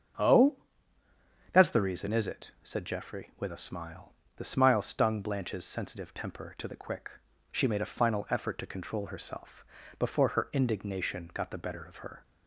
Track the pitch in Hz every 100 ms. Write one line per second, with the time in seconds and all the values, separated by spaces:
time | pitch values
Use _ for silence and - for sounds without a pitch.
0 | _ - 107 151 277 - _ _ _ _
1 | _ _ _ _ - 180 175 113 95 90
2 | 104 113 101 - - _ - 107 90 92
3 | - 101 - _ 98 85 - 87 82 87
4 | 92 _ _ - - 131 131 110 - -
5 | 113 110 101 101 95 92 - - 101 -
6 | 90 - 101 - 87 - 101 - - 98
7 | - - _ _ _ - 123 104 104 -
8 | 117 107 - 123 - 98 95 98 - 110
9 | 101 101 - - - - - - - -
10 | - - 131 - - 139 123 104 104 95
11 | - 98 85 - - 92 90 90 87 -
12 | - - _ _